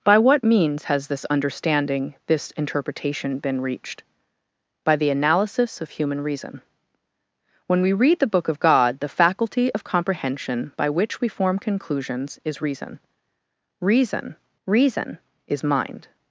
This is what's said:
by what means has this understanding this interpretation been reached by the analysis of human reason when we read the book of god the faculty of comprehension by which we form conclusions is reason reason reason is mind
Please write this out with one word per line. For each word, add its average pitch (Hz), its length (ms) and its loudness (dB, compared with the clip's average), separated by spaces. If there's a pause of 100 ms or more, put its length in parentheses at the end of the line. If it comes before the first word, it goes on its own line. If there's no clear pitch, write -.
by 202 140 6
what 247 260 4
means 175 420 2
has 143 240 -2
this 143 160 -6
understanding 143 880 -2 (100)
this 156 320 0
interpretation 143 800 -4
been 135 240 -4
reached - 420 -8 (800)
by 156 120 4
the 147 160 0
analysis 175 680 0
of 160 120 -8
human 143 300 -2
reason 143 400 -6 (1040)
when 180 160 2
we 190 100 2
read 262 240 4
the 240 160 0
book 175 140 2
of 151 120 -2
god 135 400 4
the 147 220 -2
faculty 226 520 2
of 220 100 -4
comprehension 143 920 -2
by 147 140 0
which 170 320 -2
we 240 60 -2
form 190 320 -2
conclusions 139 840 -4
is 151 180 -6
reason 143 380 -6 (800)
reason 208 560 0 (300)
reason 226 520 0 (280)
is 143 160 -4
mind - 460 -2 (240)